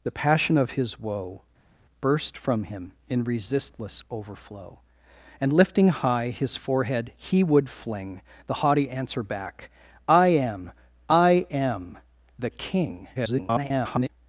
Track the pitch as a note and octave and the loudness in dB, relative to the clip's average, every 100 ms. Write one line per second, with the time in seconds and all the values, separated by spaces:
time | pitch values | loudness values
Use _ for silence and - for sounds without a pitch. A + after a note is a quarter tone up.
0 | A#2+ - C#3+ D#3+ - D#3 B2 - A#2+ - | -8 -2 2 2 4 2 2 -2 -4 -6
1 | A2 G#2 F#2 F#2+ _ _ _ _ _ _ | -6 -6 -8 -12 _ _ _ _ _ _
2 | C3+ D3+ - - - A2+ G2 G2+ F2+ _ | 0 0 -2 -6 -2 -2 -4 -10 -14 _
3 | _ B2 A#2 A#2+ G2 C3+ - - G#2 - | _ -4 -2 -4 -2 -4 -4 -12 -10 -10
4 | - A#2 G2+ G2 - G2+ F#2 - _ _ | -10 -12 -10 -16 -16 -16 -16 -20 _ _
5 | _ - - - C3+ D#3 F#3 - F#3+ D3 | _ -20 -20 -4 2 4 4 6 4 4
6 | C3 A#2+ A#2+ A#2 C3+ - - C3 A#2+ B2 | 0 0 -2 -4 -4 -4 -2 -2 0 -2
7 | A#2 _ - F#3 F3+ D3 C3+ - A#2+ G#2 | -4 _ -2 2 6 4 4 -10 -8 -8
8 | F#2+ F#2 _ - - B2 D3 C#3+ C#3 B2+ | -8 -12 _ -20 -8 0 2 2 0 -4
9 | B2+ C3 G#2 G2+ F#2+ - - _ - - | -6 -6 -6 -8 -8 -14 -20 _ -20 -10
10 | - E3 F3+ D#3+ B2+ G2+ F2 - _ _ | 4 6 6 4 2 -4 -12 -16 _ _
11 | - E3 F3 F3+ F3+ D3 C3+ G2+ F#2 - | 2 4 6 4 0 -2 -2 -4 -8 -16
12 | _ _ _ - A#2+ - - F#3+ C3 F2 | _ _ _ -8 -8 -8 -4 -2 -2 -6
13 | G2+ - A2 C3 - A#2 C#3 C3+ A#2 B2+ | -10 -4 -2 -2 0 -2 0 -2 -2 -2
14 | B2+ _ | -2 _